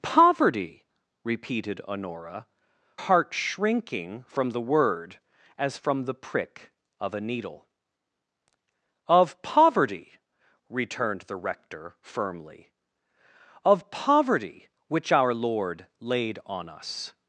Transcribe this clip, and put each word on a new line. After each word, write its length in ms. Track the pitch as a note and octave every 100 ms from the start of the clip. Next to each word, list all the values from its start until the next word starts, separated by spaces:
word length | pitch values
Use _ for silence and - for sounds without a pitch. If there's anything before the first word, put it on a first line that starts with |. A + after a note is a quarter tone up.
"Poverty!" 840 | - D4+ E4+ F4 B3+ A2 E2+ - _ _ _ _
repeated 560 | A2+ A#2 A#2 A#2 G#2 F2+ -
Honora, 600 | G2 F#2+ E2+ E2 F#2+ - _ _ _ _
heart 380 | - - F3+ -
shrinking 880 | - - - G#3 A#3 - G#2+ E2+ A2
from 280 | - - B2+
the 100 | A#2
word 580 | A#2 D3+ B2 E2+ E2+ - _ _ _ -
as 180 | C#3 -
from 280 | - C3+
the 100 | B2+
prick 580 | B2+ - C3+ F2 - - _ _ _
of 120 | G2
a 80 | G#2
needle. 460 | A2 A#2+ G2+ D2+ _ _ _ _ _ _ _ _ _ _ _ _ _ _ -
"Of 340 | F3 F3+ -
poverty," 680 | - D4+ D#4+ A3+ C3 F2+ - _ _ _ _ _ _
returned 540 | A#2+ A#2 - A#2 F#2+
the 140 | - F#2+
rector, 600 | F#2+ F2 _ D#2+ E2+ _
firmly; 680 | - - G2 F2 D#2 D#2+ _ _ _ _ _ _ _ _ - -
"of 260 | F#3+ G3 -
poverty 800 | - - D4 C4 F3 F#2+ - _ _ _
which 240 | D#3 -
our 240 | D#3 B2+
Lord 520 | A#2 A#2 A2+ F#2 E2+ F2+ _
laid 400 | A#2 B2 A2+ -
on 240 | - F#2+ E2
us. 460 | D#2 - - - _